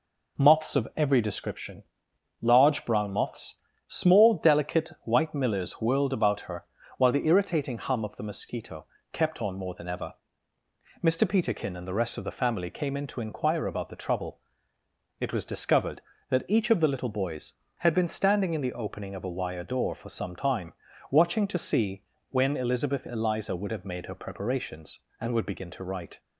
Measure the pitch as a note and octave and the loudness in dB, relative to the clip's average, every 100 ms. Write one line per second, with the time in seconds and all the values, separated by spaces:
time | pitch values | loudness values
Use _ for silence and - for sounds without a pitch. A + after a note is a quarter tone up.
0 | _ _ _ - C#3 D#3 - C#3+ A2+ - | _ _ _ 6 8 8 4 0 0 -2
1 | C#3+ C3 A2 - G#2+ - - F#2 - _ | 4 4 2 -4 -6 -8 -10 -12 -18 _
2 | _ _ _ _ A2+ B2 C#3+ D3 - G#2+ | _ _ _ _ 4 6 6 2 0 0
3 | G#2 G2 C3+ - - - _ _ _ - | 0 -2 -4 -6 -14 -14 _ _ _ 0
4 | F3+ F#3+ A3+ F3+ D#3+ D3 C#3+ E3 - - | 6 8 8 6 4 4 2 -2 -2 -12
5 | A2+ A#2+ D#3+ C#3+ B2+ G2+ F2+ - A2 C3+ | 0 2 2 0 0 0 -2 -2 0 2
6 | C#3 A2 G#2 G#2 - F2 _ _ - - | 0 2 2 2 -6 -10 _ _ -20 2
7 | B2+ C3 D3+ F#3 G3 E3 C3+ A#2 - B2 | 2 4 4 4 4 -2 -2 -6 -2 -2
8 | G#2+ - G#2+ - - A#2+ - D#2+ - _ | -2 -4 -6 -6 -6 -8 -6 -12 -14 _
9 | _ - D#3 - G#2+ F#2+ F#2 F2 F2+ F2+ | _ -2 -2 -2 -6 -4 -6 -6 -6 -6
10 | E2 - _ _ _ _ _ _ _ _ | -6 -10 _ _ _ _ _ _ _ _
11 | E3 - F#3+ G3 F3 G#2 G2+ F2+ F2+ G2 | 0 2 2 2 0 -4 -6 -6 -4 -2
12 | A#2 - F#2+ - B2 G#2+ F2+ - C#3 C#3 | -2 -2 -8 -2 -2 -2 -6 -4 -4 -4
13 | C#3+ - A2 - D#3 E3 G#2+ E2 - F2 | -6 -6 -6 -2 -2 0 -2 -4 -6 -8
14 | - A#2 E2 - _ _ _ _ _ _ | -2 -2 -2 -10 _ _ _ _ _ _
15 | _ _ A#2+ A2+ - G#2 - C#3+ F#2 - | _ _ -4 -2 -2 -4 2 2 0 -8
16 | _ _ _ B2+ - A3 A3 G3+ D#3 C3+ | _ _ _ -2 2 0 2 2 2 0
17 | A#2+ G#2 F#2 D#2 - _ _ _ F3 D#3+ | -4 -2 -4 -4 -10 _ _ _ 0 2
18 | F3 - G3 G#3 F#3 D#3+ B2+ A#2+ G#2+ - | -2 0 2 2 0 0 -2 -2 -6 -6
19 | G2 G2 F#2 F2+ F2+ F2+ F2 B2+ G2+ E2 | -8 -6 -4 -4 -4 -4 -4 -2 -2 -4
20 | G#2 - F#2+ F2+ C#3 A#2 E2+ _ _ - | -8 -6 -6 -2 -2 0 -4 _ _ -20
21 | - C#3 E3+ G#3+ G3+ E3+ - C#3+ G2+ G2 | 2 4 4 2 0 -2 0 2 0 -4
22 | _ _ _ B2+ C3+ C#3+ B2 B2 C3+ C#3 | _ _ _ 0 0 0 0 0 0 -4
23 | - A#2 A2+ A2 G#2 F2+ F#2+ G#2 F#2+ F2+ | -4 -2 0 0 -2 -4 -4 -6 -6 -8
24 | F2 F#2 - - G#2 C3 - D#2+ D#2+ - | -8 -10 -10 -4 -2 -2 -4 -12 -14 -16
25 | _ _ A#2 A#2 G#2 F#2 F2+ - F2+ F#2 | _ _ -2 -2 -2 -6 -8 -8 -6 -6
26 | F2 - _ | -8 -14 _